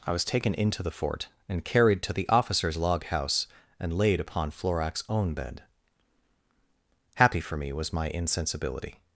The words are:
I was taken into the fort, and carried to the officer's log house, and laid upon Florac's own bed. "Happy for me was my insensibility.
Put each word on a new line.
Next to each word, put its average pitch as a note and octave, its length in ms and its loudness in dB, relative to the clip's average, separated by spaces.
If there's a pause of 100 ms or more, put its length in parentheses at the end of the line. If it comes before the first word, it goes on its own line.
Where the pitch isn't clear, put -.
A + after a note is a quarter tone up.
I - 80 -2
was F2 140 0
taken A#2 300 0
into G#2 260 0
the F2 100 -2
fort, - 360 -4 (200)
and E2+ 180 -4
carried A2 380 6
to - 100 -6
the F#2+ 160 -2
officer's G2 480 2
log E2+ 280 0
house, C#2+ 400 -2 (340)
and E2+ 180 -2
laid G2+ 220 4
upon D#2+ 300 -4
Florac's D#2+ 580 -2
own G2+ 280 0
bed. B1 260 -8 (1500)
"Happy G#2 260 6
for - 140 -8
me C#2+ 160 -4
was D#2 220 -4
my D#2+ 160 -2
insensibility. D#2 880 -4 (180)